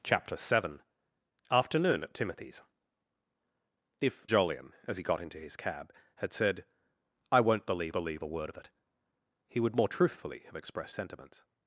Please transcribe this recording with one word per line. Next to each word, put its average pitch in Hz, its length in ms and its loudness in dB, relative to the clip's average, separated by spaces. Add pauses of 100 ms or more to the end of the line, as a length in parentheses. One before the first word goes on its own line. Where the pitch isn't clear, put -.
CHAPTER 95 320 0
seven 85 460 0 (680)
AFTERNOON 127 520 2
AT - 120 -12
TIMOTHY'S - 480 -6 (1400)
If - 260 -2
Jolyon, 80 440 2 (140)
as 98 120 -4
he 90 60 -8
got 82 160 0
into 80 200 -12
his 78 160 -14
cab, 76 360 -8 (260)
had - 140 -4
said: 101 320 0 (680)
"I 127 80 8
won't 110 260 4
believe 85 300 -2
believe 80 320 -4
a 80 140 -6
word 78 120 -4
of - 80 -14
it!" - 140 -18 (800)
he 123 100 -2
would 113 160 2
more 117 140 4
truthfully - 560 0
have - 100 -16
expressed - 400 -10
sentiments. - 500 -12 (240)